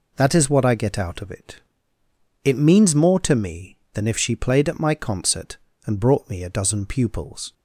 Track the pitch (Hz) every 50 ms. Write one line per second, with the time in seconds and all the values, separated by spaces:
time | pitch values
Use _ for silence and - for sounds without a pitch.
0 | _ _ _ - 131 135 - 170 143 139 143 139 131 127 120 110 - 101 - -
1 | 95 85 85 - 101 95 - - _ - - - _ _ _ _ _ _ _ _
2 | _ _ _ _ _ _ _ _ _ 139 131 143 147 156 180 208 220 180 147 147
3 | 156 180 190 180 - - 147 117 101 90 80 85 90 - _ _ _ _ _ 107
4 | 101 113 107 - - - 117 - - - 127 139 147 165 156 - 156 151 156 -
5 | - - 104 90 - - - - - _ - _ _ _ _ _ _ - 107 98
6 | 107 123 143 - _ - 104 87 90 90 - 104 98 - 107 104 98 - - 131
7 | 123 110 - - 76 73 - - - - _ _